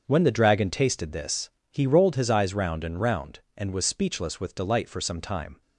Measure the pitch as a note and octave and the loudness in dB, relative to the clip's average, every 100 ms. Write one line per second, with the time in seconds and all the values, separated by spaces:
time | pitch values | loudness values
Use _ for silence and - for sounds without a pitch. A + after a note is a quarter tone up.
0 | - D3 D#3+ A#2 G#2+ G#2 G2+ - C3+ - | 2 4 4 6 4 4 0 0 0 0
1 | D#2+ D#2 C#2+ - - _ _ - C3+ D#3 | -8 -8 -6 -8 -8 _ _ -2 4 4
2 | F#3+ C3+ A#2 G#2+ G2 G2+ F#2 D#2+ E2 E2+ | 4 2 2 2 2 0 -2 -2 -6 -2
3 | A#2+ F#2+ C#2 - _ - G2+ F#2 - - | -2 -2 -6 -18 _ -8 -4 -2 -4 -2
4 | G3 - E2 - F2+ - F#2+ A#2 - F#2 | -4 -2 -6 -6 -8 -6 -2 -2 -2 -8
5 | - E2+ - F#2 - - _ | -6 -8 -6 -6 -6 -16 _